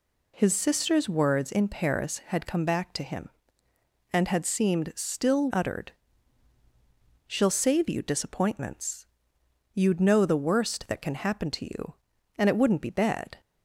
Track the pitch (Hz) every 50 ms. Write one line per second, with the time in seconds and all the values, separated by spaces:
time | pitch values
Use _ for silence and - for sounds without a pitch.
0 | _ _ _ _ _ _ _ - 214 196 - - - 294 294 - - - 330 311
1 | - - 170 156 151 143 139 139 143 - - 208 208 202 - - 180 147 135 -
2 | - - - - - - - 165 - - - 175 160 165 170 175 185 _ _ -
3 | 143 - - 107 - - _ _ _ _ _ _ _ _ _ _ _ _ _ _
4 | _ _ - 175 180 180 190 175 160 - - - 226 196 180 165 156 - - -
5 | - - - - - 254 269 285 285 269 226 190 175 - - - - - _ _
6 | _ _ _ _ _ _ _ _ _ _ _ _ _ _ _ _ _ _ _ _
7 | _ _ _ _ _ _ - - 202 190 - - - 262 277 330 330 - 165 -
8 | - - 143 - - - - - 185 208 - - 135 80 65 _ - - - -
9 | - _ _ _ _ _ _ _ _ _ _ _ _ _ _ 190 190 190 185 165
10 | 185 196 208 214 196 175 165 147 139 156 190 233 220 - - - - - 110 -
11 | - 160 135 143 - 196 208 - 180 151 - - - - - - - - - _
12 | _ _ _ _ _ _ _ - 208 202 - 208 262 254 196 147 - 120 - -
13 | 208 220 - - - - - - _ _ _ _